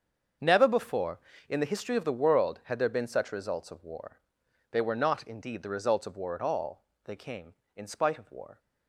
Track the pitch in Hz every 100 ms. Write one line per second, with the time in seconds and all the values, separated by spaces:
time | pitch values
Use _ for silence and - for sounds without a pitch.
0 | _ _ _ _ 147 185 254 233 - 120
1 | 85 87 - - _ 147 147 202 - 240
2 | 160 120 151 147 87 85 - 123 123 123
3 | 120 127 - 104 98 87 - 82 85 82
4 | - _ _ _ _ _ _ 117 113 113
5 | 151 143 - 113 127 110 101 101 113 107
6 | 104 92 90 87 135 131 80 - _ _
7 | - 101 - 110 82 _ _ - 104 -
8 | 156 156 98 64 - - _ _